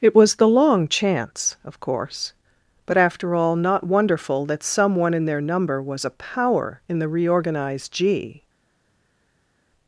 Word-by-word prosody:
It 220 -2 +5
was 215 -1 +8
the 225 - +5
long 230 - +5
chance, 180 - -1
of - - -17
course, - - -6 0.5
but 180 - 0
after 175 0 +2
all 165 0 +1
not 180 +2 0
wonderful 170 -8 0
that 150 0 -4
some 200 -2 +2
one 170 -1 +1
in 165 -1 -1
their 150 -2 -2
number 160 -3 -2
was 135 0 -7
a - - -3
power 245 -1 -3
in 170 - -3
the 160 -1 -2
reorganized 160 -5 -2
G. 185 -5 -2
175 Hz, 150 wpm, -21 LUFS, 155-195 Hz, 0.5 s, was